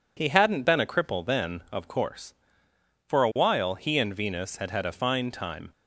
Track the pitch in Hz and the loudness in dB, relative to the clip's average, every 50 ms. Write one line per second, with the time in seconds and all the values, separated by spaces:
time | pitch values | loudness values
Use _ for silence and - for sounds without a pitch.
0 | _ _ _ - 160 143 139 190 208 220 214 143 123 165 165 151 113 - - 175 | _ _ _ -4 -4 4 6 6 6 6 2 2 2 2 4 4 0 0 0 -2
1 | 165 - 101 90 85 120 135 131 92 85 87 85 - - - 98 85 - - 131 | 0 0 -4 -4 0 0 0 0 0 -2 -4 -8 -10 -8 -8 -8 -8 -4 -2 -2
2 | 110 - - - - - _ _ _ _ _ _ _ _ _ _ _ _ _ _ | -2 -2 -4 -12 -18 -18 _ _ _ _ _ _ _ _ _ _ _ _ _ _
3 | _ _ - 139 127 110 110 127 170 214 214 127 95 90 95 92 - 151 151 147 | _ _ 4 4 4 4 4 4 4 4 4 2 0 0 -2 -2 -2 0 0 0
4 | 117 104 98 95 104 104 92 87 92 - - - 98 90 101 101 92 87 85 - | 0 0 -2 -4 -4 -2 -2 -4 -4 -6 -6 -8 -6 -4 -2 -2 -2 -2 -4 -2
5 | 131 127 131 127 123 123 - - 101 87 78 - 92 85 _ _ _ | -2 0 0 0 -2 -4 -6 -6 -8 -8 -6 -10 -12 -16 _ _ _